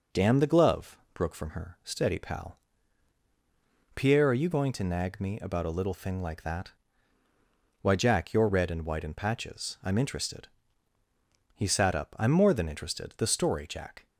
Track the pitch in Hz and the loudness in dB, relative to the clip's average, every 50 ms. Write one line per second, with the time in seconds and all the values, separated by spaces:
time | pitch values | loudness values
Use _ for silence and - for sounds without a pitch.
0 | _ _ _ 92 95 107 123 139 151 143 160 170 160 123 78 78 - - - _ | _ _ _ 2 4 4 4 4 4 4 6 6 6 6 4 0 -6 -16 -20 _
1 | _ _ _ - 90 82 - - 85 80 - 85 85 87 - _ _ - - - | _ _ _ -4 -4 -4 -2 -8 -10 -8 -8 -10 -10 -10 -16 _ _ -12 -4 -2
2 | 165 107 87 - - - 80 80 80 - - _ _ _ _ _ _ _ _ _ | -2 -2 -2 -4 -6 -8 -10 -8 -10 -12 -16 _ _ _ _ _ _ _ _ _
3 | _ _ _ _ _ _ _ _ _ _ _ _ _ _ _ _ _ _ _ - | _ _ _ _ _ _ _ _ _ _ _ _ _ _ _ _ _ _ _ 0
4 | - 135 143 147 147 139 123 123 156 180 170 143 143 135 120 - 98 90 87 87 | 2 4 6 6 6 4 2 2 0 0 0 0 0 -2 -2 -2 -2 -2 0 0
5 | 90 92 - - 98 95 101 - - 92 90 87 82 82 82 90 95 98 92 - | -2 -4 -4 -6 -6 -6 -6 -6 -6 -4 -4 -2 -2 -2 -2 -2 -2 -4 -4 -6
6 | - 95 92 92 90 82 80 - - 80 82 87 95 - _ _ _ _ _ _ | -6 -6 -6 -4 -4 -6 -8 -8 -6 -6 -6 -6 -8 -12 _ _ _ _ _ _
7 | _ _ _ _ _ _ _ _ _ _ _ _ _ _ _ _ - 101 98 92 | _ _ _ _ _ _ _ _ _ _ _ _ _ _ _ _ 2 2 2 4
8 | - 123 113 85 - - - 110 113 104 95 92 90 85 85 82 80 82 78 80 | 4 2 2 2 0 0 2 2 2 4 4 2 2 0 -2 -4 -4 -4 -4 -4
9 | 80 78 78 - - 104 117 - - 82 - - - - - _ - 92 95 110 | -4 -8 -10 -4 -4 -4 -4 -4 -8 -14 -12 -10 -10 -12 -12 _ -4 0 0 0
10 | 139 - - 71 - - - - - _ _ _ _ _ _ _ _ _ _ _ | 0 -2 -4 -8 -8 -8 -10 -14 -18 _ _ _ _ _ _ _ _ _ _ _
11 | _ _ _ _ _ _ _ _ _ _ _ _ 101 95 - - 101 92 85 76 | _ _ _ _ _ _ _ _ _ _ _ _ -2 -2 2 2 2 2 2 0
12 | 73 _ - - 107 113 151 180 202 208 160 107 82 78 76 - - - - - | -4 _ -6 -2 2 2 4 6 6 4 4 2 -2 -4 -4 -8 -8 -8 -8 -8
13 | - - - - 113 107 - - 180 160 101 73 73 - - - - - - - | -10 -14 -4 -4 -2 -2 0 0 0 -2 -2 -4 -6 -10 -12 -12 -12 -14 -18 -20
14 | _ _ _ | _ _ _